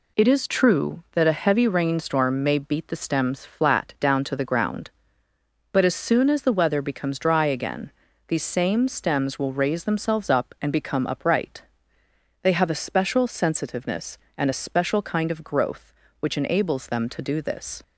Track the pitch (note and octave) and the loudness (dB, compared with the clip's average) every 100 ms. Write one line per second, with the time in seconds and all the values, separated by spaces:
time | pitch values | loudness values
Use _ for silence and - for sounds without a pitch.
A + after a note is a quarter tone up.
0 | _ - G#3+ C4+ - - B3+ D#3 D3 E3 | _ 2 4 4 0 4 4 4 0 -6
1 | _ E3+ D#3+ D#3 G3+ G3+ A#3+ F3+ E3 E3 | _ 2 2 4 2 4 2 2 0 -2
2 | - C3+ C3 C3+ C#3+ D3 C#3+ D3+ - E3 | -2 0 2 2 0 0 -2 -6 -4 -10
3 | - C#3 B2+ C3+ - - D3+ B2 - - | -2 0 0 -4 -12 0 2 2 -2 -2
4 | C#3+ C3+ C#3 C3+ C3 B2+ E2+ - D#2+ _ | 0 0 -2 -6 -2 0 0 -4 -12 _
5 | _ _ _ _ _ _ _ G3 F#3 - | _ _ _ _ _ _ _ 2 2 0
6 | - A#3 C4+ D4 - F#3 E3 D3 C#3 - | 0 2 4 2 2 2 2 0 -2 -4
7 | C#3 C#3 E3 D#3+ D#3 C3 A2 B1+ C#3 _ | -6 -2 2 2 2 0 -4 -6 -12 _
8 | _ _ _ E3 - - F3+ A3 B3+ - | _ _ _ -4 -2 -2 0 2 0 -2
9 | F3+ C#3+ C3+ - C3+ C3+ C#3 E3 - G#3 | 0 0 0 -2 -4 0 0 0 -2 -2
10 | - A3 G3 B2+ - - D3 D3 - C3+ | 0 -2 2 0 0 -6 -2 -2 -2 -2
11 | B2+ C3+ E3+ D3+ - - _ _ _ _ | -2 -2 0 0 -2 -16 _ _ _ _
12 | _ _ _ _ F#3+ F3 F3 D#3 - F3+ | _ _ _ _ 0 2 0 0 -2 -2
13 | F#3+ B3+ B3 - E3 D#3+ C#3 B2 B2 F2 | 0 0 -2 0 -2 -2 -6 -6 -6 -6
14 | - - _ - C#3+ C3 - F3 F3 G#3 | -8 -18 _ -4 -2 -2 -2 -2 0 -2
15 | - E3 D#3+ D#3+ D#3 C#3+ G#2 - _ _ | -2 -4 -2 -6 -2 0 0 -4 _ _
16 | _ _ D3+ - C#3+ F#3 F#3+ C3 - A#2+ | _ _ -4 -2 0 0 0 -4 -4 -4
17 | A#2 - C3+ D#3 D3 - - - - | -4 -6 -4 -4 -4 -8 -10 -16 -18